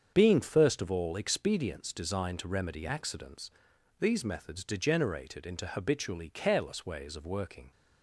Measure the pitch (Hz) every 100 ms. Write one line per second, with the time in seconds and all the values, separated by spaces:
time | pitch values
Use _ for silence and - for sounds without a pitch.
0 | _ - 220 170 - 156 147 - 92 92
1 | 85 92 - - 196 208 117 71 - -
2 | 85 98 90 90 87 95 87 78 80 151
3 | - - 67 - - _ _ _ _ _
4 | 202 233 110 82 - 85 - 101 139 165
5 | 127 76 65 - - 90 95 - 95 143
6 | - 85 82 - 196 190 80 - - 78
7 | 71 78 76 98 92 - 64 _ _ _